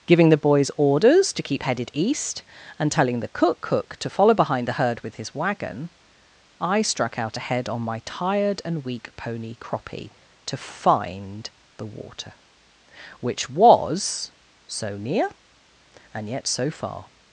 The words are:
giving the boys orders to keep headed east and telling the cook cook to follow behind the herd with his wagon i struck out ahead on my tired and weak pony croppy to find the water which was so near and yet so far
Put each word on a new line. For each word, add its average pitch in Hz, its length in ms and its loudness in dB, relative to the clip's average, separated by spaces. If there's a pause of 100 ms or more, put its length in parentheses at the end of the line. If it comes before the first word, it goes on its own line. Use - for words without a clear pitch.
giving 165 220 8
the 156 80 8
boys 143 400 4
orders 170 560 4
to - 100 -6
keep - 200 -4
headed 123 300 -4
east 202 500 -4 (360)
and 151 120 2
telling 123 280 2
the 113 100 -6
cook - 320 0
cook - 380 -4
to - 100 -6
follow 214 240 4
behind 143 340 2
the 123 60 -4
herd 120 280 0
with 113 140 -10
his - 200 -12
wagon 165 540 -6 (720)
i 190 220 0
struck - 380 -2
out 113 180 -4
ahead 123 340 -4
on 117 120 -4
my 113 240 -6
tired 202 600 -2
and 160 200 -4
weak 123 320 -8
pony 117 420 -8
croppy - 520 -10 (340)
to - 120 -6
find 101 920 -2 (280)
the 110 80 -10
water - 480 -14 (880)
which - 300 -6
was 156 840 4 (360)
so 101 300 -8
near 180 340 -2 (840)
and 107 160 -6
yet 123 180 -6
so 135 240 -2
far 98 360 -10 (260)